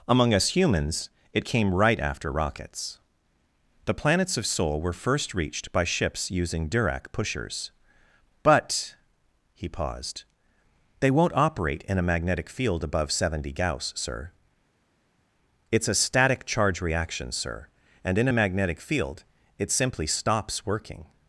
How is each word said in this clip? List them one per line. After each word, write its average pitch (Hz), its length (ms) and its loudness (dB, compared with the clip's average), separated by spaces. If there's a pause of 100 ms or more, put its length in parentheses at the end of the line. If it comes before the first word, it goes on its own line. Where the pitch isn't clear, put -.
Among 120 260 6
us - 160 4
humans, 90 600 2 (240)
it - 120 0
came 104 300 2
right 104 260 4
after 71 320 -4
rockets. - 680 -6 (840)
The 110 80 0
planets 180 440 2
of 110 80 -4
Sol 76 340 0
were 85 140 -2
first - 400 -2
reached - 380 -4
by 90 120 2
ships - 480 -2
using 85 380 -2
Dirac 80 420 -2
pushers. - 600 -6 (720)
But" - 520 4 (600)
He 85 120 -10
paused. 65 560 -8 (800)
"They 135 100 4
won't 165 240 4
operate 104 480 0
in 98 140 0
a 87 120 2
magnetic 85 380 0
field 90 360 -2
above 78 280 -2
seventy 78 400 -2
Gauss, 76 440 -4
sir. 65 360 -8 (1400)
It's 110 180 2
a 107 60 0
static 131 520 2
charge 101 340 0
reaction, 82 520 -4
sir, 57 360 -8 (340)
and 92 140 0
in 117 120 4
a 131 100 2
magnetic 95 440 2
field 85 440 -4 (340)
it 101 140 -2
simply 123 340 0
stops - 600 -2
working." 98 400 -6 (240)